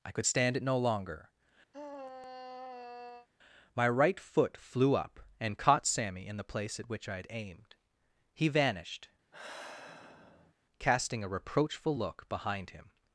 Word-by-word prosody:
I - - -11
could - - -4
stand 125 0 +4
it 135 - -1
no 130 0 +1
longer, 110 -7 -2 2.4
my 120 -1 +4
right 145 +10 +4
foot - - +1
flew 135 +2 +2
up - - -3 0.2
and 110 -2 -3
caught 140 +1 +6
Sammy 95 -7 0
in 105 +1 -9
the 100 - -9
place 105 0 -5
at - - -11
which 110 -1 -8
I 100 - -5
had 95 - -11
aimed. 105 -6 -11 0.6
He 160 - +1
vanished, 135 - +1 1.7
casting 125 -2 +2
a 95 - -6
reproachful 145 +9 -1
look - - -6
behind 100 -3 -4
him. - - -21
120 Hz, 135 wpm, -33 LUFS, 100-135 Hz, 2.4 s, caught